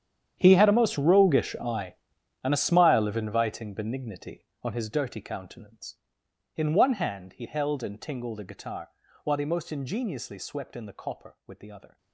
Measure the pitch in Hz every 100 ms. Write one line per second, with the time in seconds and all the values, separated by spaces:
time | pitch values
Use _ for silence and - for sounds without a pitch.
0 | _ _ _ _ 180 185 202 214 233 -
1 | 143 196 190 135 - - 120 113 92 _
2 | _ _ _ _ 135 143 - 170 175 120
3 | 104 110 107 110 113 - 107 98 107 131
4 | 120 87 - - _ _ - 110 110 151
5 | 131 110 - 101 95 - 104 110 - -
6 | _ _ _ _ _ - 151 165 262 240
7 | 143 98 92 - 120 151 147 143 113 104
8 | - 131 120 107 92 - 123 98 82 _
9 | _ _ - 147 147 170 - 147 131 214
10 | 240 131 - 98 - 143 131 123 107 -
11 | - - - _ - 95 104 101 - _
12 | _